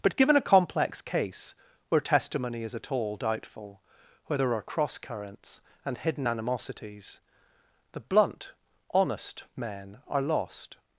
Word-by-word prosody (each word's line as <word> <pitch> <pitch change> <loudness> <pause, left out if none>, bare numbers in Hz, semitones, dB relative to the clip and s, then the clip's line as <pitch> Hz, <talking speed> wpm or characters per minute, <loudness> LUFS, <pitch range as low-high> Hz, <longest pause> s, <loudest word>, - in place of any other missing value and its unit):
But - - +3
given 275 +2 +7
a 285 - +7
complex 190 -7 +4
case, - - -3 0.4
where - - +5
testimony 120 -2 +1
is 115 - -6
at 115 +5 -8
all 110 -5 -1
doubtful, 105 -2 -5 0.4
where 145 - -1
there 130 -3 +2
are 110 -3 -1
cross 150 -4 -1
currents 105 -4 -9 0.2
and 130 -3 -3
hidden 150 -6 -1
animosities, 110 -3 -4 0.7
the - - -8
'blunt, - - +3 0.4
honest' - - +1
men 100 -2 -8
are 140 -1 +1
lost. 155 +3 -3
120 Hz, 135 wpm, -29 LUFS, 105-140 Hz, 0.7 s, given